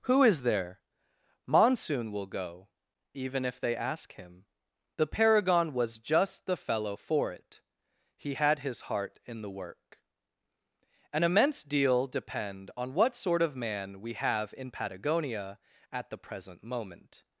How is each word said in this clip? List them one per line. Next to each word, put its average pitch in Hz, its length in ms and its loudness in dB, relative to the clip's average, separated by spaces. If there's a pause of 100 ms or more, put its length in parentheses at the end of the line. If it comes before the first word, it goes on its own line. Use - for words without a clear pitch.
"Who 269 220 6
is 185 180 6
there? 98 400 0 (640)
Monsoon 156 640 4
will 101 140 -2
go, 95 440 -6 (440)
even 131 320 -4
if 127 140 -6
they 120 160 0
ask 123 380 -6
him. 90 320 -16 (520)
The 156 100 2
Paragon 185 680 4
was 117 260 -2
just 165 460 0
the 180 120 -2
fellow 107 380 -2
for 127 360 -2
it. - 300 -16 (560)
He 143 180 -6
had 147 240 2
his 127 220 -4
heart 101 440 -4
in 113 160 -8
the 107 80 -6
work. 95 540 -12 (1120)
An 160 100 2
immense 196 400 4
deal 135 440 4
depend 104 680 -6
on 127 160 -6
what 220 220 4
sort 170 260 2
of 151 140 2
man 101 440 -4
we 113 140 -8
have 110 440 -2
in 131 140 -10
Patagonia 110 880 -4 (320)
at 127 180 -6
the 107 80 -10
present 92 460 -12
moment. 107 600 -8 (160)